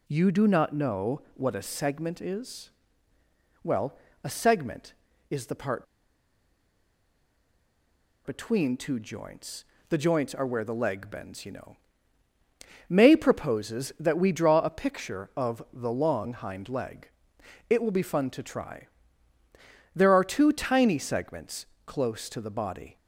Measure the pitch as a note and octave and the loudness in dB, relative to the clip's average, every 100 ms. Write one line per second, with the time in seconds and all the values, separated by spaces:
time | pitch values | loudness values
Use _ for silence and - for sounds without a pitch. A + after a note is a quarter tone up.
0 | _ D3 F#3+ F3+ G#3+ F3+ D3+ D3 C#3 G2 | _ 2 4 6 4 4 2 0 -2 0
1 | G2+ C3+ - - C3 G#2+ - - D3 C#3+ | -2 -4 -10 -4 -2 -2 -8 -4 -4 -2
2 | E3 F3 F3+ G3 B3+ - - _ _ _ | -8 -6 -8 -8 -10 -16 -18 _ _ _
3 | _ _ _ _ _ _ E3+ A2 B2 - | _ _ _ _ _ _ -4 -2 -2 -8
4 | _ _ C3+ - A#3 A3 B2 - - _ | _ _ -12 0 2 2 -2 -12 -16 _
5 | _ _ _ C#3+ A2+ C#3+ C#3 A#2+ - _ | _ _ _ -8 -6 -8 -4 -6 -8 _
6 | _ _ _ _ _ _ _ _ _ _ | _ _ _ _ _ _ _ _ _ _
7 | _ _ _ _ _ _ _ _ _ _ | _ _ _ _ _ _ _ _ _ _
8 | _ _ - C3 - A3+ C#3 B2+ - B2 | _ _ -12 -12 -2 0 2 -2 -4 -6
9 | G#2+ G#2 F#2+ F#2+ - - _ _ _ E3 | -6 -12 -12 -14 -16 -16 _ _ _ 0
10 | D#3+ E3 C3+ C#3 C3+ A#2+ A2 A#2 A2+ G2 | 2 2 0 -4 -2 -2 -2 -2 -2 -2
11 | G#2 - F#2+ - G2 - - - _ _ | -10 -12 -12 -14 -14 -16 -18 -20 _ _
12 | _ _ _ _ _ _ - - _ F3+ | _ _ _ _ _ _ -20 -20 _ 8
13 | B3 D#4 C#4+ - D3+ A2 G#2 A2+ C#3 - | 10 10 6 2 0 -2 -2 -6 -8 -2
14 | D#3+ D#3+ F#3+ E3 E3 D#3+ D#3 - C4+ - | -2 2 0 4 4 4 2 -4 -6 -6
15 | - F#2+ G2 - B2 A2+ - B2+ A#2+ A#2+ | -10 -10 -8 -4 -4 -4 -12 -8 -4 0
16 | D#3+ B2 A2+ A#2+ G#2+ F#2+ G2+ B2+ F2 - | 0 0 -4 -8 -10 -10 -6 -6 -6 -12
17 | - _ _ _ - - _ A#3 A3+ F#3+ | -20 _ _ _ -20 -20 _ -2 0 -2
18 | E3+ D#3 C3+ C3+ B2+ A#2 - - - _ | -2 -4 -4 -8 -12 -12 -12 -16 -20 _
19 | _ _ _ _ _ _ - - _ E3 | _ _ _ _ _ _ -20 -20 _ 2
20 | F#3+ F#3+ F#3 - D4 D4+ - C4 B3 D3 | 6 6 4 4 4 4 2 4 4 2
21 | - G2 F2 E2+ D2+ - - _ - - | -2 -4 -4 -14 -12 -14 -14 _ -10 -2
22 | A#2+ A2 - B2+ G#2+ G2+ G2+ E2+ - _ | -2 -2 -10 -10 -8 -6 -6 -6 -14 _